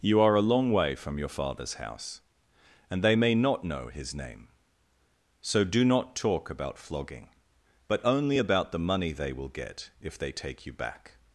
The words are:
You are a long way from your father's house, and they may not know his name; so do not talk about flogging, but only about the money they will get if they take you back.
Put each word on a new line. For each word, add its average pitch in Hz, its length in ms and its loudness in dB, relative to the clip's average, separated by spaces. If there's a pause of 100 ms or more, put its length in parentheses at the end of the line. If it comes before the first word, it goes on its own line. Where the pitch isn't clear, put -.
You 107 160 6
are 107 160 8
a 104 60 6
long 123 300 2
way 82 240 2
from 71 240 -8
your 71 100 -4
father's 65 460 -6
house, - 460 -12 (680)
and 92 140 -2
they 110 120 6
may 117 200 4
not 127 280 2
know 69 240 -6
his 67 280 -12
name; 57 320 -12 (960)
so 104 220 2
do 113 220 4
not 127 300 2
talk 95 340 -2
about 67 280 -8
flogging, 69 520 -10 (600)
but 107 160 0
only 139 340 2
about 95 360 2
the 85 60 -4
money 87 340 0
they 73 200 -6
will 67 160 -10
get - 420 -12 (120)
if 82 160 -12
they 69 140 -6
take - 340 -10
you 64 80 -12
back. - 420 -10 (200)